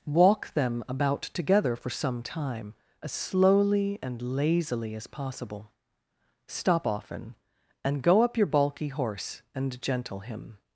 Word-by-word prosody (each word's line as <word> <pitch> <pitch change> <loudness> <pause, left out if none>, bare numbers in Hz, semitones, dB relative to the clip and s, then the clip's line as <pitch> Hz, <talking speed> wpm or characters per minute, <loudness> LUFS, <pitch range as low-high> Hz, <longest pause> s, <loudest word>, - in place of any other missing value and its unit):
Walk 180 +8 +5
them 120 -5 0
about 140 +2 0
together 180 - +2
for 120 - -7
some 125 -2 -3
time 120 -7 -6 0.3
as - - -6
slowly 200 +2 +3
and 125 -2 -6
lazily 130 -3 -1
as 110 +1 -9
possible; 125 -7 -8 0.8
stop 170 -2 +1
often, 105 0 -5 0.5
and 140 0 -1
go 180 - +7
up 240 0 +1
your 210 -3 +4
balky 145 0 +1
horse 125 -8 -4
and 130 -2 -4
gentle 125 -7 -3
him. 110 0 -11
135 Hz, 135 wpm, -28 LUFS, 120-170 Hz, 0.8 s, go